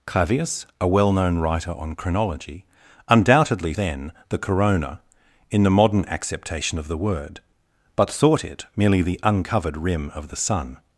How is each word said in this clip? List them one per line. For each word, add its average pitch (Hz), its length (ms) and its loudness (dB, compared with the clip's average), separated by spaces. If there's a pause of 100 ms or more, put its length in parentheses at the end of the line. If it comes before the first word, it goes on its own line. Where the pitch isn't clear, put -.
Clavius, 107 600 -2 (140)
a 95 80 0
well 101 260 4
known 90 240 2
writer 82 340 -2
on 80 240 -10
chronology, 92 680 -4 (420)
undoubtedly 117 680 4
then 76 400 -4 (180)
the - 80 -4
Corona 92 640 0 (500)
in 104 140 2
the 98 60 4
modern 101 360 4
acceptation - 720 -6
of 76 100 -8
the 82 100 -6
word 80 420 -6 (560)
but 101 140 2
thought 147 340 4
it 76 220 -12 (100)
merely 101 260 4
the 90 220 -2
uncovered 85 540 0
rim 78 360 -4
of 76 140 -12
the - 80 -14
Sun. 69 420 -6 (200)